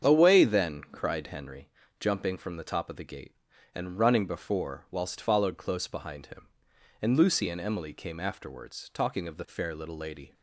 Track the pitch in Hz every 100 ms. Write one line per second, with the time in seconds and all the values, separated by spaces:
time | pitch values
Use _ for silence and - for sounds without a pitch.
0 | 135 156 170 196 135 101 85 73 - -
1 | 82 80 76 78 67 67 - _ _ _
2 | 104 98 95 92 95 85 - 87 - 80
3 | 76 71 69 _ _ _ _ - 90 90
4 | 117 120 92 85 - 98 76 69 _ 90
5 | 92 - - 107 98 87 - 92 - 78
6 | - 73 - - - _ _ _ _ _
7 | 113 131 180 - 92 87 95 104 78 71
8 | 87 82 95 - 78 64 58 - - -
9 | 127 101 85 82 85 - 85 78 80 80
10 | 78 73 85 _